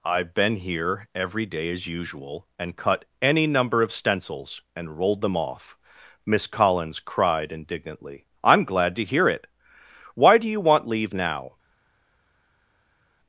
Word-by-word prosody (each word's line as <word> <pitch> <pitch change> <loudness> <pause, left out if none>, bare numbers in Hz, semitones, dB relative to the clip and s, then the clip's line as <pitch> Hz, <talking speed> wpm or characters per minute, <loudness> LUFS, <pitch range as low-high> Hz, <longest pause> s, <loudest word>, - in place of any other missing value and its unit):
"I've 90 -1 -2
been 105 +4 +2
here 95 +3 -4
every 95 +5 -4
day 85 -5 -6
as 90 +1 -6
usual, 80 -5 -9
and 85 0 -8
cut - - 0 0.2
any 155 +4 +4
number 125 -5 +2
of 115 - +1
stencils, - - -3
and 80 -1 -11
rolled 100 +3 0
them 100 -3 -2
off," 80 -2 -6 0.5
Miss - - +1
Collins 85 -4 +1
cried 80 -1 -1
indignantly. 75 -2 -11 0.2
"I'm - - +7
glad 90 -2 0
to 115 - -2
hear - - +2
it. - - -1 0.7
Why 215 - +8
do 230 0 -4
you 215 -1 -2
want 155 -7 +4
leave 110 -3 -3
now?" 80 -8 -4
90 Hz, 145 wpm, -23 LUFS, 85-110 Hz, 0.7 s, Why